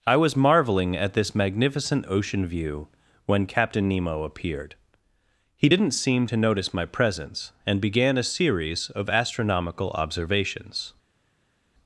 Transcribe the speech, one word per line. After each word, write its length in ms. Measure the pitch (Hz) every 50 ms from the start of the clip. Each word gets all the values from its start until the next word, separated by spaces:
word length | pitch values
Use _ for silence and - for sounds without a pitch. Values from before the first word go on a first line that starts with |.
| _
I 100 | 113 123
was 180 | 147 165 151 123
marveling 600 | 135 135 143 156 170 147 117 98 95 90 90 90
at 160 | 76 95 98 -
this 220 | 110 101 - -
magnificent 680 | 107 98 98 95 110 127 139 139 147 135 - 147 135 -
ocean 400 | - 95 101 101 - - 101 92
view 400 | 85 87 85 80 76 73 76 76 _ _ _ _ _ _ _ _
when 180 | - 101 101 98
Captain 420 | 95 - 120 113 - - 110 98
Nemo 360 | 98 95 92 87 85 78 78 78
appeared. 500 | 76 - - - 87 76 69 73 - - _ _ _ _ _ _ _ _ _ _ _ _ _ _ _ _
He 140 | _ 147
didn't 240 | 147 175 185 214 156
seem 380 | 120 - - 135 127 123 123
to 100 | 110 123
notice 380 | 110 110 110 107 98 92 - -
my 100 | 92 85
presence 680 | 80 - - 123 110 90 82 73 - 92 - - - _ _ _
and 160 | 101 101 98
began 380 | 104 107 98 120 127 135 135 127
a 120 | 117 -
series 600 | - - 180 156 107 85 80 78 82 85 - -
of 180 | - - 101 92
astronomical 800 | 98 113 120 - - - 113 104 98 90 87 85 - - 95 90
observations. 1000 | - 78 80 80 - 90 85 82 101 101 95 - - - - - - - - - _ _ _ _ _ _ _ _ _ _ _ _ _ _ _ _ _ _ _